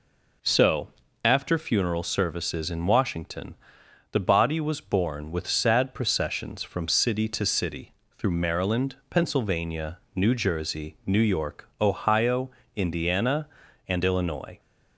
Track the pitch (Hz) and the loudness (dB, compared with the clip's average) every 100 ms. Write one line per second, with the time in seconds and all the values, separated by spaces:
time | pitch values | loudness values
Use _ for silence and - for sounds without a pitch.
0 | _ _ _ _ - - 104 78 - _ | _ _ _ _ -2 4 4 2 -6 _
1 | _ _ 113 135 - 160 - 104 90 85 | _ _ 2 2 2 -2 2 2 2 -2
2 | 87 - 87 85 - 82 80 85 87 120 | -2 -2 -2 -2 -6 -4 -4 -2 2 2
3 | 131 85 80 - - - - - - - | 2 -6 -10 -12 -12 -16 -20 -20 -20 -20
4 | _ 107 90 101 120 160 151 156 - 98 | _ -2 4 4 4 0 -2 -6 0 0
5 | 85 73 76 87 - - 117 117 135 - | 0 -4 -4 -4 -2 0 2 2 0 -4
6 | 123 - 78 - - - - 87 80 - | -4 -2 -2 -4 -8 -10 -8 -6 -2 0
7 | - 107 110 - 101 - 90 131 - _ | 0 0 -2 -2 -2 -2 -4 -6 -14 _
8 | _ _ 101 85 85 85 95 117 135 - | _ _ 0 2 0 0 0 0 -2 -6
9 | _ 175 175 135 107 85 82 80 78 85 | _ 0 2 0 0 -2 -2 -4 -6 -8
10 | _ 92 104 123 104 80 78 78 78 - | _ 0 2 2 0 -2 -4 -6 -10 -8
11 | - 101 110 87 76 - - _ 104 - | 0 2 2 2 -2 -8 -20 _ 0 2
12 | - 110 117 127 131 - _ - 90 82 | 2 2 2 0 -4 -12 _ -4 -2 0
13 | 85 92 120 147 147 - - _ - 90 | 0 0 0 -2 -4 -18 -20 _ -4 0
14 | 90 92 87 73 - 95 _ _ _ | 2 2 0 -4 -10 -16 _ _ _